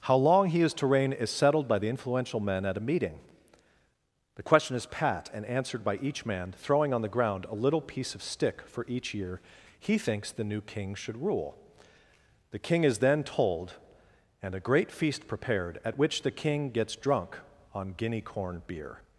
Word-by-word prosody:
How 130 - +6
long 170 +9 +7
he 170 0 +3
is 160 -2 +4
to 140 - +1
reign 135 0 +4
is 115 -5 -3
settled 145 +3 +4
by - - +4
the 105 +2 -1
influential 125 -1 -2
men 95 -2 -1
at 95 +1 -1
a 110 - -6
meeting; 140 - 0 1.1
the - - -13
question 155 -4 +5
is 120 - -4
pat - - -1
and 105 0 -8
answered 125 -1 -3
by 100 -1 -1
each 140 -1 -4
man 95 -4 -5
throwing 145 +5 +3
on 120 -3 +1
the 105 +1 -5
ground 105 -7 +1
a 110 - -8
little 140 +9 +2
piece 130 -2 -6
of - - -12
stick - - -2
for 120 - -7
each 125 0 -4
year 95 -2 -7 0.4
he 215 +2 +2
thinks 110 - -3
the 110 -3 -5
new 105 0 -3
king 100 -2 -8
should 100 - -8
rule. - - -2 0.9
The - - -8
king 170 -2 +3
is 120 -6 +4
then 140 +3 +5
told, 90 - 0 0.7
and 95 0 -7
a 95 - -7
great 130 +8 +3
feast 155 -1 -2
prepared, 90 -5 -3
at 115 +4 -4
which 150 +2 +3
the - - 0
king 145 -3 -1
gets 110 -2 -1
drunk 130 -5 -1 0.3
on 95 -1 -6
guinea 115 +3 -3
corn 90 -5 -7
beer. 80 -4 -11
120 Hz, 195 wpm, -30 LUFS, 100-140 Hz, 1.1 s, long